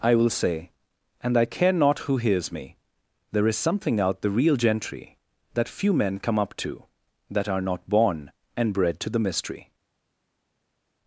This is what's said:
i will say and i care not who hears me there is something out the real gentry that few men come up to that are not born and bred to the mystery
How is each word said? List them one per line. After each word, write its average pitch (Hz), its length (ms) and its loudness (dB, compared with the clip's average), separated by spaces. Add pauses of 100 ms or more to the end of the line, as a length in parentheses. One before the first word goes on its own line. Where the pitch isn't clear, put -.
i 120 140 4
will 117 140 4
say 85 420 -2 (520)
and 123 140 0
i 117 80 4
care 180 280 0
not 147 260 2
who 135 180 -2
hears 101 360 0
me 78 240 -12 (540)
there 107 160 2
is 110 100 0
something 165 420 0
out 95 220 0
the 104 100 0
real 143 240 2
gentry 110 640 -2 (380)
that 117 120 0
few - 260 -2
men 101 260 2
come 110 180 0
up 104 200 -2
to 65 280 -8 (460)
that 101 180 -2
are 95 120 0
not 92 280 -4
born 95 420 2 (240)
and 117 180 0
bred 90 280 0
to - 80 -6
the 117 100 -2
mystery - 520 -6 (1400)